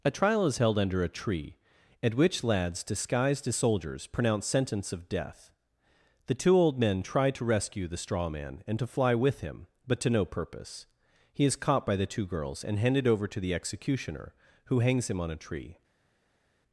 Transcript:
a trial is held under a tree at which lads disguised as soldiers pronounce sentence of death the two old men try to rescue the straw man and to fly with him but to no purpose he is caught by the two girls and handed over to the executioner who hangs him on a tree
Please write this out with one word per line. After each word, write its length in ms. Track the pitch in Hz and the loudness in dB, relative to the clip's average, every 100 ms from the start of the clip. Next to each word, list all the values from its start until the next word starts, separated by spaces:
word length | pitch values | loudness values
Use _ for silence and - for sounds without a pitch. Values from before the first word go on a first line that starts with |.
a 80 | 147 | 0
trial 360 | - 196 220 175 | 2 2 4 2
is 100 | - | 4
held 220 | 113 107 | 2 4
under 240 | 95 92 | 2 2
a 60 | 85 | 0
tree 480 | - - 87 69 - _ _ _ _ | -2 -4 -2 -4 -16 _ _ _ _
at 140 | 120 | -2
which 280 | 113 180 - | 2 2 2
lads 380 | 120 98 87 85 | 0 2 0 -4
disguised 680 | - 104 - 127 135 143 127 | -6 -6 -2 0 0 0 -2
as 80 | |
soldiers 520 | - 120 104 80 67 - | 0 2 2 -2 -10 -8
pronounce 400 | - 120 107 - | 0 2 0 0
sentence 480 | 135 131 104 - | 0 0 -4 -4
of 160 | 90 87 | -10 -4
death 420 | 92 76 - - _ _ _ _ _ _ _ - | -4 -4 -12 -20 _ _ _ _ _ _ _ -6
the 60 | |
two 220 | 127 185 185 | 0 4 6
old 240 | 165 131 | 6 4
men 220 | 110 95 | 2 2
try 300 | 90 143 135 | 0 2 2
to 120 | 135 | 0
rescue 420 | 117 107 - 104 87 | 2 2 0 -6 -6
the 120 | 85 | -6
straw 320 | - 95 87 | -4 -2 -2
man 340 | 76 71 73 - | -4 -8 -10 -6
and 140 | 113 | -4
to 80 | 120 | -2
fly 260 | - 127 | 0 2
with 280 | 120 135 - | 4 2 0
him 260 | 78 62 90 _ - | -8 -10 -18 _ -4
but 120 | 123 | -2
to 100 | 131 | 2
no 120 | 117 | 2
purpose 640 | 90 - 82 - - - - _ _ _ _ | 0 -4 -8 -10 -14 -18 -20 _ _ _ _
he 120 | - | 0
is 100 | 143 | 2
caught 320 | - - 135 - | 2 0 0 2
by 80 | |
the 100 | 98 | 0
two 220 | 95 - 92 | 0 -2 -4
girls 360 | 85 71 69 | -4 -6 -8
and 160 | - 104 | -4 0
handed 300 | 123 135 123 | 2 2 2
over 180 | 107 101 | 2 0
to 140 | - | -4
the 140 | 92 | -2
executioner 800 | 85 - - - 135 - 73 - _ _ _ - | -2 -4 -6 -2 -2 -4 -10 -12 _ _ _ -2
who 140 | 127 | 2
hangs 300 | 123 127 - | 4 2 0
him 120 | 95 | -4
on 80 | 82 | -4
a 80 | 78 | -6
tree 400 | - 80 60 - _ _ _ _ _ _ _ _ _ | -8 -10 -10 -18 _ _ _ _ _ _ _ _ _